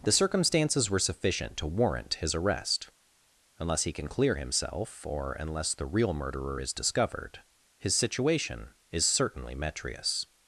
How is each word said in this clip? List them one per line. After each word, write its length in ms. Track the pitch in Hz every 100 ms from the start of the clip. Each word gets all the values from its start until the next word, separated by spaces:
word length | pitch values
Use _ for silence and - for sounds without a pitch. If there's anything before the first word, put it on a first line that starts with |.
"The 80 | -
circumstances 760 | - 196 196 170 165 151 143 107
were 100 | 95
sufficient 580 | - - 98 - - -
to 100 | 76
warrant 480 | 90 117 62 -
his 180 | - 78
arrest. 560 | 80 95 85 - - - _ _ _ _ _ _ _
Unless 240 | 82 80
he 100 | 87
can 140 | 85 73
clear 280 | - 139
himself, 720 | 76 64 - - 82 110 -
or 280 | - 73 67
unless 420 | 62 78 78 78
the 100 | -
real 280 | 69 98 113
murderer 480 | 73 67 67 67 67
is 140 | 65
discovered, 680 | - - - 110 - - - _ _ _ _
his 160 | 101
situation 800 | - 120 - 135 160 - 58 55 _ _
is 120 | 85
certainly 500 | - - 127 67 60 65
metrius." 680 | 76 - 64 - - - - _